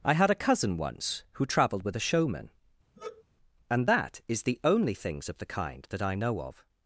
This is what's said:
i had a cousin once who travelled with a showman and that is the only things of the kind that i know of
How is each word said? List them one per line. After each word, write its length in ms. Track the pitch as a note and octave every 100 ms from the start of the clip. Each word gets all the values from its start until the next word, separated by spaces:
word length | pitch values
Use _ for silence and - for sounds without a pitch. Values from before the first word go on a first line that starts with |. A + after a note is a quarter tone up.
i 100 | A#2+
had 160 | D#3+ G3
a 60 |
cousin 420 | G3+ - B3+ G#2+ E2+
once 460 | D2 - - - -
who 120 | -
travelled 380 | C3+ - B2+ G2+
with 120 | G2
a 40 | A2
showman 500 | - E3 D#3+ D#2 - _ _ _ _ - - - _ _ _ _ _
and 160 | A#2+
that 360 | B2 A#3+ - - -
is 140 | A2+
the 160 | - B2+
only 320 | D3+ A3 D#3+
things 340 | F#2+ F2+ D2 -
of 100 | -
the 80 | -
kind 400 | - D#2 B1+ -
that 120 | G2
i 120 | G2
know 260 | F#2+ A#2 G2+
of 240 | C2 - _ _